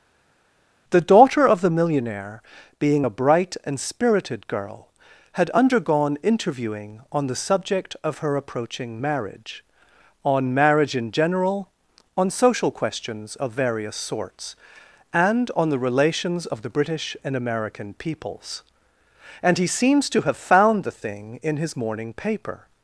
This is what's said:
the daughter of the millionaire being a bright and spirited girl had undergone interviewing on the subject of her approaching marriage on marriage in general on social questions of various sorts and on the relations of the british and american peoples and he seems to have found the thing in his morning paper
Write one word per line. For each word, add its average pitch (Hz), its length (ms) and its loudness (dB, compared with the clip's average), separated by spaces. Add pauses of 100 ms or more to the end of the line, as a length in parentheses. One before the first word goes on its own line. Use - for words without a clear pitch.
(920)
the 180 100 6
daughter 240 440 8
of 214 160 2
the 180 100 2
millionaire 117 680 -2 (380)
being 147 280 2
a 123 60 0
bright 147 540 2
and 139 160 -6
spirited 196 680 -2
girl 101 400 -8 (440)
had 180 180 0
undergone 156 720 2
interviewing 113 760 -4 (100)
on 143 160 -2
the 127 100 -2
subject 190 680 -2
of 151 140 -4
her 143 180 -2
approaching 120 680 -8
marriage 131 640 -6 (600)
on 131 320 0
marriage 147 400 4
in 117 160 -4
general 185 560 -2 (500)
on 185 140 0
social 240 400 2
questions 107 640 -8
of 131 160 -6
various 110 440 -2
sorts - 600 -8 (580)
and 220 420 2
on 160 140 0
the 139 80 0
relations 156 720 0
of 113 160 -8
the 120 60 -8
british 147 540 -4
and 135 120 -4
american 113 580 -6
peoples - 680 -10 (800)
and 175 160 4
he 180 100 0
seems 277 400 2
to 170 140 2
have 135 160 0
found 202 460 4
the 120 80 -4
thing 107 520 -12
in 156 140 -2
his 156 180 -6
morning 113 380 -6
paper 202 480 -8 (220)